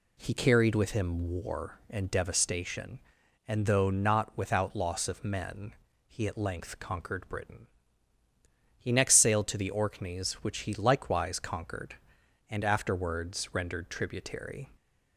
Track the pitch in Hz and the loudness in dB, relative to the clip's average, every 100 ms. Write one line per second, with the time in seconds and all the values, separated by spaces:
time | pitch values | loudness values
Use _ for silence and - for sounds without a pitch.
0 | _ _ - 117 - 120 113 107 98 110 | _ _ -6 0 6 6 6 4 0 0
1 | 87 85 87 90 - 78 82 - _ 110 | 0 -2 -2 -4 -4 -6 -6 -12 _ -6
2 | 92 95 90 - - 90 87 - - 120 | 0 0 0 0 0 -2 -4 -8 -10 -14
3 | - _ _ _ - 107 101 101 98 95 | -18 _ _ _ -2 0 4 4 4 4
4 | 104 107 - - 98 98 95 104 87 87 | 4 2 0 -6 0 2 0 -2 -2 -2
5 | - 90 104 98 90 90 101 - _ _ | -4 -4 -4 -4 -6 -10 -14 -16 _ _
6 | _ - 104 110 101 87 - - - 87 | _ -6 -4 -2 -4 -4 -10 -14 -8 -8
7 | - 92 - - - - - _ _ _ | -6 -8 -6 -10 -10 -18 -20 _ _ _
8 | _ _ _ _ _ _ _ _ 127 123 | _ _ _ _ _ _ _ _ 2 2
9 | 131 - 117 107 104 104 95 104 104 - | 6 8 8 4 2 -2 -2 0 -2 -2
10 | 92 90 95 - 107 - - 101 107 139 | -8 -4 -6 -4 -6 -4 -6 0 2 2
11 | - 87 85 90 - 87 87 - - - | 2 0 0 -6 -6 -6 -6 -10 -12 -16
12 | _ _ _ _ _ 107 104 104 - 92 | _ _ _ _ _ -2 2 2 2 0
13 | 87 82 87 - - 95 87 87 87 - | 0 -2 -4 -6 -4 -4 -2 -6 -6 -4
14 | 101 95 - - - - 139 - _ _ | -4 -4 -8 -10 -8 -10 -14 -18 _ _
15 | _ | _